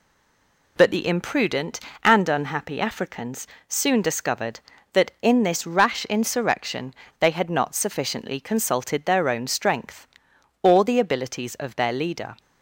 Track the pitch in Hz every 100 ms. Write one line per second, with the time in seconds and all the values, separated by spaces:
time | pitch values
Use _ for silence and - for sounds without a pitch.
0 | _ _ _ _ _ _ _ - 175 190
1 | - 175 - 294 196 135 160 - - -
2 | 202 226 165 147 143 151 - 139 220 -
3 | 185 - 120 131 - - _ - 285 247
4 | 170 - - 120 113 - _ - _ 190
5 | - _ 226 247 196 170 170 170 214 -
6 | - 214 226 247 208 - - 127 127 -
7 | - _ 165 165 170 160 - - 208 -
8 | 135 - - 135 - 220 - 127 - 151
9 | 175 190 147 117 127 - 208 139 - -
10 | - _ _ _ _ _ 185 180 208 247
11 | 190 127 131 - 120 - 135 - 120 123
12 | 170 160 110 - _ _